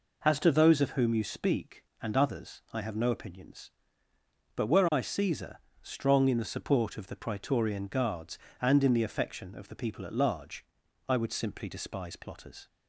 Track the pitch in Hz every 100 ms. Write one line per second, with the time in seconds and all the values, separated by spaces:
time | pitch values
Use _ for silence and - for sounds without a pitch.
0 | _ _ 156 147 170 147 160 143 135 -
1 | 117 113 104 - 202 113 - - _ _
2 | 113 113 139 85 92 - _ 117 104 107
3 | 120 117 101 85 53 - - _ _ _
4 | _ _ _ _ _ - 113 175 180 147
5 | - - 202 123 95 - _ _ - -
6 | 139 139 135 120 107 - - 135 110 -
7 | 98 - - 101 - 127 110 101 98 131
8 | 120 87 82 - - _ 127 139 135 120
9 | 110 - - - 92 110 98 107 117 104
10 | 90 117 135 80 71 - _ _ _ _
11 | - 127 113 - 107 - 98 - - 98
12 | 90 - - - - - - _